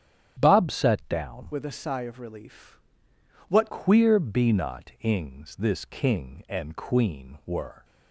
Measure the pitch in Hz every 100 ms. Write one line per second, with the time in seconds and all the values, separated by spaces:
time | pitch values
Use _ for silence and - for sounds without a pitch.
0 | _ _ _ - 147 196 175 - 127 107
1 | - 78 71 120 85 147 143 - 156 131
2 | 120 120 117 107 113 - - _ _ _
3 | _ _ _ _ _ 196 214 - - 220
4 | 226 214 127 123 120 104 71 64 - _
5 | 113 101 73 67 73 - 107 90 - -
6 | 131 98 65 73 - 95 76 - - 123
7 | 113 71 65 71 - 87 65 - _ _
8 | _